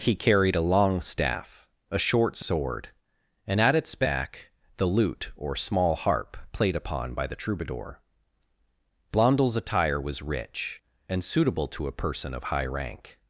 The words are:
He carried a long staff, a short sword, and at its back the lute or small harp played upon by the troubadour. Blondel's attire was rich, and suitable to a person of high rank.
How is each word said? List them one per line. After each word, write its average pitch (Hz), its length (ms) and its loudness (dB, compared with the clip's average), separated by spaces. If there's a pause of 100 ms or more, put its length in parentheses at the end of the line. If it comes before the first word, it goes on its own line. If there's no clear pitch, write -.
He 113 140 2
carried 95 400 4
a 85 60 2
long 92 380 4
staff, - 680 -4 (240)
a 95 80 0
short 117 360 2
sword, 67 540 -2 (560)
and 98 160 0
at 131 140 4
its 156 180 -2
back - 560 -4 (280)
the 95 100 2
lute 95 500 0
or 71 180 -4
small 90 380 2
harp 67 440 -2 (140)
played 95 240 0
upon 62 380 -6
by 67 140 -4
the 69 80 -6
troubadour. 69 680 -6 (1080)
Blondel's 123 460 4
attire 82 440 0
was 71 220 -6
rich, - 580 -6 (280)
and 92 160 -2
suitable 101 440 0
to - 180 -6
a 69 60 -4
person - 420 -4
of 62 100 -8
high 69 220 -2
rank. - 520 -10 (120)